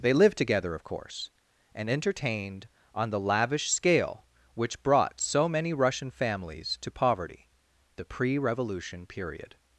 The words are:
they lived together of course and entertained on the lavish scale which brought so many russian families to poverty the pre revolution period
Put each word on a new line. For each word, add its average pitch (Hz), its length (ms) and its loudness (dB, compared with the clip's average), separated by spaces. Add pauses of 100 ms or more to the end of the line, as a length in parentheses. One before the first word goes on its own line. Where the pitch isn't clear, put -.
they 123 120 4
lived 196 240 6
together 98 360 0
of 78 100 -8
course - 460 -10 (460)
and 107 140 -6
entertained 110 760 -2 (280)
on 110 140 -2
the 104 100 0
lavish 110 500 2
scale - 560 2 (280)
which - 280 -4
brought 135 400 4
so 151 260 2
many 165 260 -2
russian 131 360 0
families 92 720 -4
to - 100 -8
poverty 107 580 -2 (480)
the - 80 -10
pre 127 320 -2
revolution 117 680 -4
period 80 500 -10 (220)